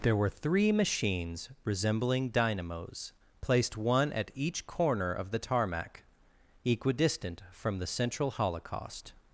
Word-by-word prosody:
There 115 -3 +5
were 100 -1 +2
three 195 +7 +3
machines 100 - +1
resembling 110 +5 +1
dynamos, 95 -8 -1 0.3
placed 125 -2 +2
one 125 +6 +3
at - - -3
each 150 +5 -3
corner 115 - +1
of 95 +1 -5
the 115 - 0
tarmac, 110 -10 -2 0.6
equidistant 125 - +1
from 95 +1 -3
the 90 - -4
central 120 - 0
holocaust. 95 -7 -4
115 Hz, 120 wpm, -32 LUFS, 95-130 Hz, 0.6 s, There